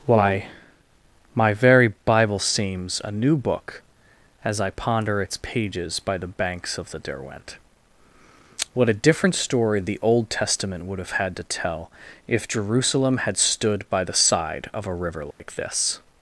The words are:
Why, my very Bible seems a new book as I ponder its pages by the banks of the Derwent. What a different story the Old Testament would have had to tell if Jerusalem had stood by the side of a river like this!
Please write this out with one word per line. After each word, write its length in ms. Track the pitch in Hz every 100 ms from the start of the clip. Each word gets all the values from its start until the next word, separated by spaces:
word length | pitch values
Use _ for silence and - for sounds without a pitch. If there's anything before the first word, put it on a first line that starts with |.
| -
Why, 380 | 113 101 98 - - - _ _ _ _ _ _ 113
my 180 | 110
very 360 | 104 127 127 120 - -
Bible 340 | 110 110 101
seems 640 | - - 98 92 90 -
a 80 | 107
new 240 | 104 127 156
book 460 | 110 80 - - _ _ _ _ _ _ -
as 160 | 104
I 80 | 95
ponder 520 | - - 113 107 101
its 180 | 92 -
pages 580 | - 120 104 90 85 -
by 200 | - 95
the 80 | 92
banks 500 | - 92 87 - -
of 140 | 82
the 80 | 78
Derwent. 560 | - 69 67 69 - - _ _ _ _ _ _ - - - - -
What 160 | 123 117
a 40 |
different 400 | 107 151 156 190
story 460 | - - 127 110 104
the 200 | 95 101
Old 260 | 110 120 110
Testament 560 | - 104 - 98 90 87
would 140 | 95
have 140 | 90
had 220 | - 95 87
to 60 |
tell 460 | 87 - 87 80 - - - - -
if 200 | 110 -
Jerusalem 760 | 117 101 120 - 139 131 127 -
had 140 | 95
stood 460 | - - 110 101 -
by 140 | 98
the 100 | 90
side 540 | - - 95 78 73 -
of 140 | 110 101
a 80 |
river 300 | 87 87 80 73
like 280 | - - -
this! 440 | 147 - - - _ _